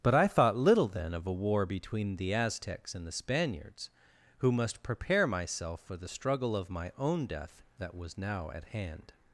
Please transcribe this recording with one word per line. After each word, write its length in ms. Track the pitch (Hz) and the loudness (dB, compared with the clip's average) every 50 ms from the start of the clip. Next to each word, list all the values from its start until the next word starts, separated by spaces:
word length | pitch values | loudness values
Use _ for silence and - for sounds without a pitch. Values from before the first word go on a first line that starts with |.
| - | 6
But 120 | 123 120 | 6 6
I 120 | 147 185 | 6 6
thought 280 | 196 - - 127 113 101 | 6 6 6 6 6 4
little 320 | 120 131 180 233 226 151 | 6 6 8 8 8 6
then 260 | 101 90 80 80 82 85 | 2 0 -4 -4 -2 -4
of 140 | 85 90 | -4 -2
a 60 | 95 92 | -2 -2
war 320 | 90 101 104 104 101 98 | 0 2 2 4 4 2
between 520 | 92 98 92 - - - 110 104 101 95 | 0 -2 -6 -4 -4 -4 -2 -2 -2 -2
the 160 | 92 95 92 101 | -2 -2 -2 0
Aztecs 640 | 113 117 110 - - - 107 90 - - - - | 0 0 0 -2 -4 -8 -8 -10 -8 -10 -12 -10
and 100 | 92 85 | -10 -10
the 60 | 82 | -8
Spaniards, 800 | - - - - 127 156 175 147 98 73 - - - - - - _ _ _ _ _ _ _ _ _ | -8 -8 -4 -2 0 0 0 -2 -4 -6 -10 -14 -14 -14 -16 -16 _ _ _ _ _ _ _ _ _
who 140 | - - 127 | 2 2 2
must 320 | 123 120 117 113 - - - | 4 4 0 -2 -4 -8 -6
prepare 440 | - 120 - - - 185 202 190 | -8 -6 -6 -2 0 2 2 4
myself 540 | 139 95 90 87 - - - 87 82 85 - | 2 0 -2 -4 -4 -6 -6 -6 -6 -8 -10
for 140 | - - 95 | -10 -12 -12
the 120 | 85 90 | -10 -10
struggle 500 | 87 - - - 131 139 135 127 117 107 | -12 -12 -6 -2 -2 0 0 0 0 0
of 140 | 101 90 90 | -2 -2 -4
my 220 | 92 85 85 90 - | -4 -6 -6 -6 -6
own 280 | - 135 147 175 170 139 | -2 0 0 0 0 -2
death 360 | 98 82 76 71 - - - - _ _ | -2 -4 -6 -6 -10 -14 -20 -20 _ _
that 160 | - 92 87 - | -8 -8 -8 -6
was 240 | 87 85 82 - | -8 -10 -8 -6
now 320 | - 95 101 104 95 80 78 | -6 -4 -4 -2 -4 -4 -6
at 180 | - 80 - - | -8 -10 -10 -8
hand. 440 | - 110 98 85 76 - - - - _ _ _ | -6 -6 -6 -6 -8 -10 -14 -20 -20 _ _ _